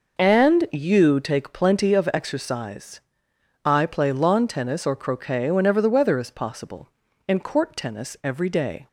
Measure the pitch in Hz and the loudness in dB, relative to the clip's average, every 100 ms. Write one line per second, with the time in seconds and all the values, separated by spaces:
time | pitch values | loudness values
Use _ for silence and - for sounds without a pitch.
0 | _ - 185 220 277 339 330 147 156 202 | _ 0 4 6 6 4 0 -4 2 6
1 | 160 139 - 143 - - 185 196 196 196 | 6 4 0 -2 -2 0 2 2 2 2
2 | 175 156 - 139 - 120 110 101 - - | 0 -4 -6 -10 -6 -6 -6 -12 -16 -20
3 | _ _ _ _ _ _ 147 147 156 - | _ _ _ _ _ _ 0 2 2 0
4 | 143 135 165 208 233 - 123 156 143 135 | -2 2 2 2 0 -4 -4 -4 -4 -4
5 | - 127 - 127 131 185 190 202 220 254 | -6 -6 -4 -2 0 0 2 2 2 2
6 | 269 131 120 - 113 - 110 92 - _ | 2 0 -4 -8 -8 -8 -14 -16 -18 _
7 | _ _ - 190 - 294 330 - 131 107 | _ _ -4 -4 0 -2 -2 -8 -10 -10
8 | 123 - 139 135 180 175 127 82 - | -12 -8 -8 -4 -2 -2 -4 -8 -14